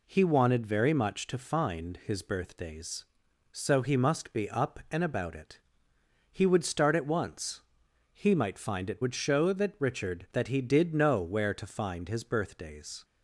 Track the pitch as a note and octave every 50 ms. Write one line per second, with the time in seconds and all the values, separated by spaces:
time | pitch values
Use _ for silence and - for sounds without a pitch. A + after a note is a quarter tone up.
0 | _ _ - F#3+ F#3+ F3 D3+ C3+ B2 B2 B2 A#2+ A2+ G#2 G#2+ G#2 A2+ C#3+ D#3+ C#3+
1 | A2 G2+ G2 - - - - B2+ - - - D#3+ D#3+ G#2+ E2+ E2 E2 F2 F2+ -
2 | - - G#2+ F#2 - - G#2 F#2 F2 - - - F2+ E2 D#2 D#2+ E2 - - -
3 | - _ _ _ _ _ _ _ _ _ _ - - - C#3+ C3+ B2+ C3+ C#3+ B2+
4 | B2+ C#3+ D#3+ - - - - A#2 G2+ - - A2+ C#3 - _ - - - - D#3+
5 | F3 E3 C3+ G2+ F2 E2+ D#2+ D#2 D#2 _ - _ _ _ _ _ _ _ _ _
6 | _ _ _ _ _ _ _ - F#3+ F#3 F3+ F3+ - - - - D3+ D3 D3+ E3
7 | B2+ C#3+ D#3+ E3+ C3 E2 - - - - - - _ _ _ _ _ _ _ _
8 | _ _ _ - - G3+ G3+ D#3 A2+ G2 - - - - G2+ F#2 F#2+ G2 G2 -
9 | B2+ B2 - - - - C#3 C#3+ D#3+ F#3 G3 F#3 G3+ G3 - _ C#3+ B2+ B2 -
10 | A2 F#2 F2+ F2 F2+ _ - B2 A#2 - B2+ C3+ C3 A#2+ C#3 D3+ E3+ E3+ D#3 D3+
11 | D3+ D3+ C3 G2+ F2 E2 G2 G#2+ G#2+ G#2 F#2+ - A2 F#2+ - - A2 F#2+ F2+ F2
12 | F2 D#2+ A2 A2+ - _ B2 A2+ F#2+ - - - E2 D#2 D2+ D2+ D2 - - -
13 | - _ _ _